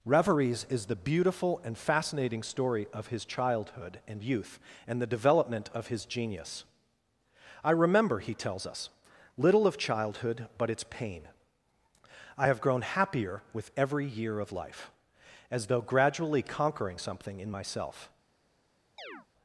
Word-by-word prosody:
Reveries 140 - +4
is 125 -7 -2
the - - -1
beautiful 175 - +1
and 115 -2 -7
fascinating 150 -7 0
story 115 -2 -1
of 105 - -9
his 115 -5 -5
childhood 115 -1 -3
and 105 -2 -11
youth, 120 -5 -3 0.3
and 120 +1 -3
the 120 - -1
development 120 -2 +3
of 115 -1 -5
his 115 -3 -5
genius. 115 -5 -6 1.0
"I 150 - +2
remember," 175 +6 +6
he 115 - -6
tells - - -5
us, - - -7 0.5
"little 190 +9 +7
of 185 - 0
childhood 115 +1 -2
but 115 -1 0
its 110 - -4
pain. 105 -8 -9 1.1
I - - +3
have 135 -5 +3
grown 130 -2 +3
happier 120 - 0
with 110 -1 -8
every 140 +1 +1
year 110 -4 -4
of 100 - -7
life, - - -10 0.6
as 125 -3 -2
though 120 +1 +2
gradually 140 +2 +3
conquering 110 - -2
something 95 +3 -8
in 105 +3 -8
myself." 100 -1 -7
120 Hz, 140 wpm, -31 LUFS, 110-145 Hz, 1.1 s, little